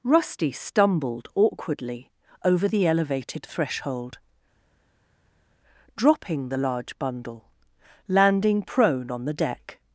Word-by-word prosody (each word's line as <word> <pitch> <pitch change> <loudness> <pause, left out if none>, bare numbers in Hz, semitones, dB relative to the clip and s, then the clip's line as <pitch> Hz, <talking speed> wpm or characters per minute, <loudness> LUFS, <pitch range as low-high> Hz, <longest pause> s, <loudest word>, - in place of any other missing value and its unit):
Rusty 260 - +2
stumbled 145 - +1
awkwardly 135 - -1 0.3
over 180 +2 +3
the 200 -4 +2
elevated 150 -6 -1
threshold, 125 -3 -5 1.8
dropping 190 - +2
the 135 - -3
large 130 -2 -3
bundle, 120 -4 -7 0.5
landing 195 +2 +4
prone 140 - +2
on 125 0 -6
the 150 - -2
deck. 150 - -5
150 Hz, 95 wpm, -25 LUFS, 125-200 Hz, 1.8 s, landing